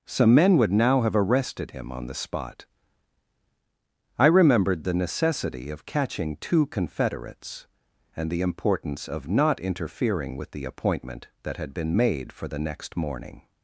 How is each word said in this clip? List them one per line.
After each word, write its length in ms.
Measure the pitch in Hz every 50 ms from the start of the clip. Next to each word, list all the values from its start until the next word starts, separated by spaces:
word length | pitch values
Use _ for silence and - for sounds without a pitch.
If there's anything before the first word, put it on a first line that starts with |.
| _
Some 300 | - - - 123 110 120
men 220 | 143 170 202 190
would 140 | 147 117 92
now 300 | 92 107 117 123 135 131
have 140 | 113 110 90
arrested 560 | 107 101 92 120 135 127 - - - 80 -
him 200 | - 65 58 62
on 160 | 64 62 62
the 60 | 62 -
spot. 520 | - - - - 78 65 57 - - - _ _ _ _ _ _ _ _ _ _ _ _ _ _ _ _ _ _ _ _ _ _ _ _ _ _ _ _ _ _ -
I 80 | 123
remembered 560 | 156 170 185 180 151 123 110 92 98 92 82 76
the 100 | 92 87
necessity 760 | 90 90 87 - - 160 165 156 - - 82 67 64 64 73
of 160 | 76 76 _
catching 520 | - - 147 139 123 - - 85 78 76
two 280 | - - - 175 160 147
confederates, 1000 | - - 107 90 78 _ - 131 113 - 60 60 55 52 _ - - - - - _ _ _ _ _ _ _ _ _ _
and 140 | 82 80 80
the 120 | 87 85
importance 680 | 92 92 85 - - 104 98 - - 76 71 69 -
of 200 | 71 71 78 67
not 320 | 71 98 127 151 156 143 -
interfering 760 | - 95 90 - 85 76 - - - 113 101 82 69 65 65
with 140 | 67 76 _
the 140 | - 78 67
appointment 600 | 65 - - - 104 87 - - 64 60 58 - _ _ _ _
that 140 | 76 71
had 160 | - 82 69 69
been 240 | 87 80 80 82
made 360 | 104 123 117 82 69 62 -
for 160 | - - 82
the 120 | 76 76 73
next 380 | 76 78 73 - - - -
morning. 460 | 87 80 73 67 60 60 - - - _ _ _ _